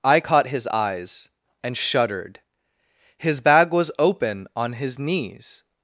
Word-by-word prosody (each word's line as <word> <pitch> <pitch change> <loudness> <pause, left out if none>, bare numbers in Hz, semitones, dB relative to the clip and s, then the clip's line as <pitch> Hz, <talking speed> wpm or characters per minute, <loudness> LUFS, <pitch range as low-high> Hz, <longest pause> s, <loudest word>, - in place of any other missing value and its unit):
I 135 +4 +6
caught 155 -4 +3
his 130 -2 -6
eyes, 100 -5 -4 0.3
and 125 0 -6
shuddered... 115 -5 0 0.8
His 155 -5 -2
bag 165 +4 +6
was 175 -1 +1
open 105 - 0
on 120 +1 -3
his 130 +1 -6
knees. 155 +2 -6
135 Hz, 135 wpm, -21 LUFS, 115-160 Hz, 0.8 s, I